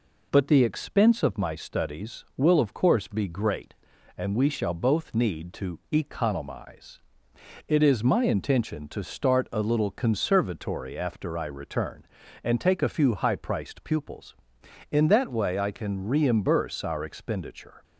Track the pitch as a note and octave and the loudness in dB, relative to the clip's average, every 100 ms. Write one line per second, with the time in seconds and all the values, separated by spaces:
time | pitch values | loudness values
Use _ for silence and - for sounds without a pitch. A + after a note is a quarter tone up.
0 | _ _ _ C#3 C#3 C#3+ A#2 - - - | _ _ _ 2 4 4 4 0 -2 4
1 | A3 A3+ - G2 E2+ D#2+ - G2 D#2 D2+ | 4 4 0 0 -4 -4 -6 -4 -4 -6
2 | A2+ - - - D3 F3 A#2 - F3+ A#2+ | -10 -12 -16 0 2 4 2 0 2 2
3 | - G#2 G2 E2+ G#2+ E2 - - _ _ | 0 -4 -2 0 -2 -2 -8 -20 _ _
4 | _ - G2 G#2 C#3 - F#2 E2+ B2 D#3+ | _ -6 -2 0 0 0 -4 0 0 0
5 | - A2+ A#2 D#2+ F2 - F#2+ E2+ _ D3+ | 0 0 0 0 -8 -6 -6 -6 _ -2
6 | D3 - A2+ F#2 C#2 B1+ - - - - | -2 -2 -2 -2 -6 -12 -16 -20 -20 -20
7 | _ _ _ - - - - D3+ D3 A#2+ | _ _ _ -20 -20 -20 -2 4 4 4
8 | A#2 G#3 A#3+ G#2 - C3 A2 D2+ D2+ - | 2 2 2 0 2 0 0 -8 -8 -8
9 | F#2 - C3+ B2+ B2+ G#2+ G#2 A#2 G#2 - | -8 -2 2 2 0 -2 0 0 0 0
10 | A#2 G#2 - G3 G#2+ F2 - E2 C2 D2 | 0 0 2 2 2 -6 -6 -6 -6 -6
11 | F2 - F2+ E2 D#2 C#2 C#2+ B2 F2 - | -6 -6 -6 -4 -6 -8 -6 -4 -4 -6
12 | - - - - A#2 A#2+ F3+ F#3+ B2 - | -20 -20 -20 -8 -2 2 2 2 -2 2
13 | C#3 G#2 B2 G2+ - F2 D2+ - - D#3 | 2 2 0 -2 -4 -6 -6 -16 -4 -4
14 | - - - _ _ _ - - - D3 | -4 -14 -16 _ _ _ -20 -20 -2 2
15 | D#3 A3 B3+ A#2+ G2 F#2+ G2+ G#2 G#2 G2 | 4 4 2 -2 0 0 -2 -4 -4 -4
16 | G2 C#3+ C#3+ A2+ G#2 D#3 C2 - E2+ D#2 | -2 0 2 2 2 0 0 -6 -6 -4
17 | D#2+ - - G2+ C#2+ - - - _ | -6 -10 -6 -6 -6 -14 -20 -20 _